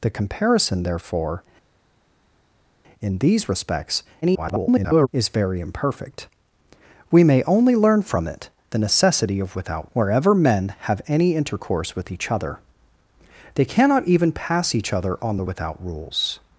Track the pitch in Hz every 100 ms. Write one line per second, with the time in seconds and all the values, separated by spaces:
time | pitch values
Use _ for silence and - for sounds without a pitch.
0 | 113 - 101 - 214 233 - 95 90 85
1 | - 85 80 82 _ _ _ _ _ _
2 | _ _ _ _ _ _ _ _ _ _
3 | 104 92 135 220 - 95 - 80 - -
4 | _ _ 165 190 165 - 92 247 170 160
5 | 139 135 107 110 95 92 87 - 139 -
6 | - - - _ _ _ _ - _ -
7 | _ 170 165 131 - 202 247 240 214 214
8 | 196 92 82 73 - _ _ 113 107 -
9 | 117 - 104 98 95 92 - 80 80 120
10 | 98 117 175 202 147 101 98 - - 104
11 | - 151 180 156 143 101 - 87 82 -
12 | 90 92 - 110 78 - _ _ _ _
13 | _ _ _ - - - 131 - 277 269
14 | 180 175 170 156 - 170 170 117 - 98
15 | 92 - 113 101 92 90 80 78 90 78
16 | 78 - - - _